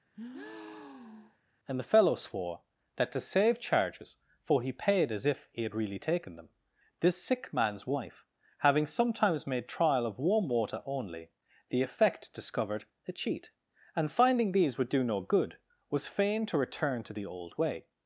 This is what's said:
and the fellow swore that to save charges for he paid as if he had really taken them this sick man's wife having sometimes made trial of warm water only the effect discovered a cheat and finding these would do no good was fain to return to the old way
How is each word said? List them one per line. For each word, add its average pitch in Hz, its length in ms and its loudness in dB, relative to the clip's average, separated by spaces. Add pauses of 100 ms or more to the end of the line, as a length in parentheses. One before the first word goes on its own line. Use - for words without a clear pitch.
(1700)
and 131 100 -4
the 127 60 -6
fellow 180 320 6
swore 87 460 -8 (340)
that 120 160 0
to 139 80 -2
save 220 400 2
charges - 560 -2 (260)
for 139 200 2
he 127 100 -4
paid 180 400 2
as 104 140 -2
if - 260 -2
he 117 100 -4
had 104 120 -4
really 101 240 -2
taken 156 380 -4
them 82 120 -18 (520)
this 175 160 4
sick - 360 -4
man's 107 340 0
wife 127 400 -4 (320)
having 147 280 4
sometimes 214 600 0
made 127 220 -2
trial 135 380 2
of 101 120 -4
warm 180 300 2
water 117 380 0
only 98 440 -6 (400)
the 127 120 2
effect - 500 0
discovered 104 520 -4 (220)
a 185 60 -8
cheat - 400 -6 (420)
and 156 160 0
finding 240 420 4
these 170 260 2
would 127 100 0
do 131 160 2
no 110 160 0
good 104 360 0 (340)
was - 180 -2
fain 208 380 0
to - 120 -2
return 131 440 -2
to 110 100 -12
the 101 140 -6
old 87 320 -8
way 110 280 -2 (200)